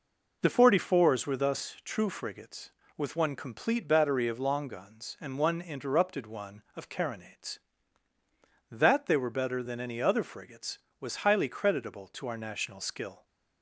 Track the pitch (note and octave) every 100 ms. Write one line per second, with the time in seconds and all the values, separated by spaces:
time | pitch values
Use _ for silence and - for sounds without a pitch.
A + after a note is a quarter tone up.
0 | _ _ _ _ E3 - B3 G3 - F3+
1 | E3+ B2+ D3+ C3 C#3 C3+ - - - -
2 | G#3+ - A2+ G2+ G#2+ - - _ _ -
3 | C#3+ E3 D#3 C#3 C3+ A2+ - A#3 D3+ D#3
4 | D3+ C3 A#2+ A#2 C3+ C#3+ C#3+ F#2+ G2+ A2
5 | - - D3 C3 D#3 E3+ F3 D3 C#3 C#3+
6 | F3+ D3 A2 A2 G2+ G#2 _ - - -
7 | D#3+ G2+ F2 _ - - _ _ _ _
8 | _ _ _ _ _ _ _ A2+ D#3 C#4+
9 | - D3 B2 A#2+ C3 B2+ A#2+ A#2+ B2 A#2
10 | C#3+ A3+ E3+ G#2 F#2+ A#2 - - _ _
11 | B2+ - G3+ G#3 C#3 - G3+ D#3+ A2 G2+
12 | F#2+ - C3 A2+ A2 G#2 - G2 - -
13 | G#2 F#2 _ _ _ _